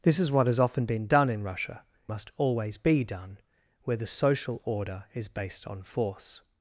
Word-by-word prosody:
This 170 0 +7
is 175 -6 +3
what 135 -2 +5
has 125 +1 +3
often 125 0 +3
been 115 -1 -2
done 145 +4 +6
in 105 -3 -3
Russia, 95 -2 -6 0.2
must 110 -1 -8
always 115 -6 0
be 150 +3 +4
done 95 -2 -11 0.5
where 120 - 0
the 115 0 -6
social 140 -1 +1
order 100 -4 -4
is 115 -4 -4
based 100 -3 -6
on 100 -1 -10
force. 100 0 -4
115 Hz, 190 wpm, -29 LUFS, 100-130 Hz, 0.5 s, This